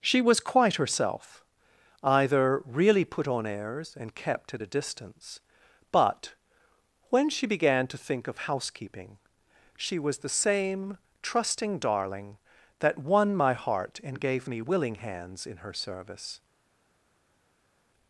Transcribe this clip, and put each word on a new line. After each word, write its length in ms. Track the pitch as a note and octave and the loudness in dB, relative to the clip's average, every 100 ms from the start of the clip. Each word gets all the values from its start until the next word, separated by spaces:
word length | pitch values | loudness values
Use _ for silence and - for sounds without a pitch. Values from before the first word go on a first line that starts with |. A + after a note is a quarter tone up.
She 180 | - B3+ | 2 4
was 200 | A#3+ A3+ | 6 4
quite 360 | - C4 A#3 | 4 4 6
herself, 680 | - C#3+ - G#2 - - - _ _ _ _ _ _ | 4 0 2 0 -2 -12 -20 _ _ _ _ _ _
either 600 | C3+ C3+ C3+ C#3 C3 C3+ | 4 4 6 4 4 2
really 400 | C3+ B2 G3 G3+ | -2 2 4 4
put 220 | D#3+ - C#3+ | 2 -2 -2
on 180 | B2 | -2
airs 500 | A2 G2+ G#2+ C3 D#3+ - | -2 -4 -6 -8 -12 -12
and 180 | A2+ | -12
kept 380 | - - C3 - | -6 -4 -4 -6
at 100 | A#2+ | -10
a 40 | G#2 | -4
distance; 760 | C#3 - - G2+ - - - _ _ _ _ _ | -4 -4 -12 -14 -18 -18 -20 _ _ _ _ _
but 400 | F3 A2+ - - - _ _ _ _ _ _ _ | 4 4 2 -14 -20 _ _ _ _ _ _ _
when 180 | B3+ D4 | 2 2
she 180 | - A3 | -2 -2
began 400 | G3 D3 C3 C3 | 2 4 4 0
to 100 | C3 | -6
think 280 | - C3 A#2 | -6 -6 -6
of 120 | - | -8
housekeeping 800 | - C#3 - - G2+ - F#2+ G2+ _ _ _ _ _ _ | -4 -4 -4 -10 -14 -14 -16 -20 _ _ _ _ _ _
she 220 | - F3+ | -6 -2
was 200 | D3 C3 | -2 -2
the 100 | - | -4
same 720 | - G#3+ G3+ F#3+ F#3+ F#3+ G3+ _ _ | 0 2 2 0 -4 -8 -12 _ _
trusting 560 | - A#3 A3 - G#3+ G3 | -2 -2 -2 -4 -4 -2
darling 600 | B2 G#2 F#2+ G2 G2+ G#2 _ _ _ _ | 0 0 -2 -8 -12 -20 _ _ _ _
that 180 | D3+ - | 0 0
won 380 | C#3 G3+ G#3 G3 | 2 4 4 4
my 180 | C3+ | 2
heart 460 | B2 - G2+ F#2+ - | 2 0 -2 -2 -10
and 180 | C#3+ C3+ | -12 -4
gave 280 | C#3 C3 B2+ | -2 -2 -4
me 140 | A#2 | -8
willing 380 | A#2 F#3 C3 G#2 | -2 -2 -2 -4
hands 500 | G#2+ F2+ F2+ F#2+ - | -8 -10 -10 -12 -14
in 120 | F#2+ | -12
her 160 | G#2 | -12
service. 680 | - - F#2 F2+ - - - _ _ _ _ _ _ _ _ _ _ _ _ _ _ _ _ | -10 -10 -10 -12 -14 -14 -16 _ _ _ _ _ _ _ _ _ _ _ _ _ _ _ _